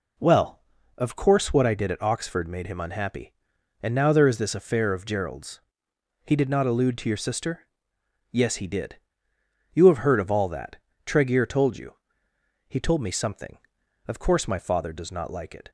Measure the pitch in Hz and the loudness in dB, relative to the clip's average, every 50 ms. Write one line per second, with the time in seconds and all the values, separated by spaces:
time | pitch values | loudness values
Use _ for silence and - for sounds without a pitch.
0 | _ _ _ _ 127 156 160 110 80 - - _ _ _ _ _ _ _ _ - | _ _ _ _ 4 4 4 4 4 0 -6 _ _ _ _ _ _ _ _ -6
1 | 123 120 - - - 196 196 202 - - - 143 131 117 107 98 104 92 87 - | -6 -6 -6 0 4 4 4 4 2 2 2 2 2 2 0 0 -2 -4 -2 -2
2 | - 107 113 - - - - 117 85 82 87 90 87 - 95 87 85 85 90 107 | 0 -2 -2 -2 -6 -6 -4 -4 -4 -4 -8 -10 -8 -8 -8 -8 -8 -8 -6 -6
3 | 101 98 - 64 - - _ _ _ _ _ _ _ _ _ _ - 113 120 135 | -6 -6 -8 -10 -16 -16 _ _ _ _ _ _ _ _ _ _ -6 -2 0 2
4 | 139 151 151 156 147 135 117 - 110 98 - 98 - - 123 113 110 104 95 90 | 2 4 6 6 6 6 4 0 -4 -4 -4 -8 -6 -2 -2 0 0 0 -2 -4
5 | 95 113 107 101 92 73 64 69 - - - _ _ _ _ _ _ _ _ _ | -4 -4 -4 -4 -4 -4 -8 -12 -14 -16 -18 _ _ _ _ _ _ _ _ _
6 | _ _ _ _ _ - 151 143 143 131 139 139 135 127 117 120 127 127 123 - | _ _ _ _ _ -2 0 0 0 0 0 0 0 0 2 2 0 0 0 -2
7 | - 117 107 - - 131 120 - - 165 170 - _ _ _ _ _ _ _ _ | -4 -4 -4 -4 -4 -6 -8 -6 -6 -8 -8 -8 _ _ _ _ _ _ _ _
8 | _ _ _ _ _ _ - 117 123 113 - - 101 85 98 95 76 - - _ | _ _ _ _ _ _ 0 0 0 0 -2 -6 -8 -6 -6 -6 -6 -8 -12 _
9 | _ _ _ _ _ _ _ _ _ _ _ _ _ _ _ 151 180 185 165 117 | _ _ _ _ _ _ _ _ _ _ _ _ _ _ _ 8 8 8 8 6
10 | - 143 131 107 95 92 104 107 98 90 80 69 57 - - - _ _ _ _ | 2 2 2 2 0 0 -2 -2 -2 -4 -6 -10 -12 -14 -18 -20 _ _ _ _
11 | _ - - 156 139 127 123 131 120 - - 135 139 131 98 - 62 - _ _ | _ -2 0 0 2 2 2 0 0 0 2 2 2 2 0 -4 -16 -16 _ _
12 | _ _ _ _ _ _ _ _ _ _ _ _ _ _ - - - - 165 156 | _ _ _ _ _ _ _ _ _ _ _ _ _ _ -8 -4 0 0 0 0
13 | 117 92 - - - 107 95 _ - - - _ _ _ _ _ _ _ _ _ | -2 -4 -4 -4 -6 -6 -6 _ -16 -16 -16 _ _ _ _ _ _ _ _ _
14 | _ - 113 - - - 180 165 - - 98 87 - - 90 87 82 82 80 85 | _ -10 -10 -4 0 2 2 2 0 -2 -4 -4 -2 -2 -2 -2 -2 -4 -10 -10
15 | 85 - 92 87 82 - - 90 82 - - - - - | -12 -10 -8 -8 -8 -8 -8 -10 -10 -12 -16 -20 -18 -20